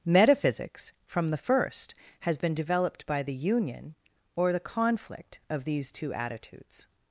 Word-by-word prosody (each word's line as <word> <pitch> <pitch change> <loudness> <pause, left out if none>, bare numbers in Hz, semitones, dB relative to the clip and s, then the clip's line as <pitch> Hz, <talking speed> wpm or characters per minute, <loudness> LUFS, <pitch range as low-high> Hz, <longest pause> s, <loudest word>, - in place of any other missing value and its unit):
Metaphysics, 215 +12 +5
from 175 -3 -1
the 155 -1 0
first, 260 - +1 0.3
has 165 -4 0
been 165 -2 0
developed 180 +2 0
by 145 -1 -1
the 140 -1 -5
union 160 - -1 0.4
or 180 +1 +3
the 180 - +1
conflict 230 +4 -2
of 150 -4 -4
these 145 -2 -1
two 150 -1 -4
attitudes. 120 -2 -8
165 Hz, 145 wpm, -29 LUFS, 145-185 Hz, 0.4 s, Metaphysics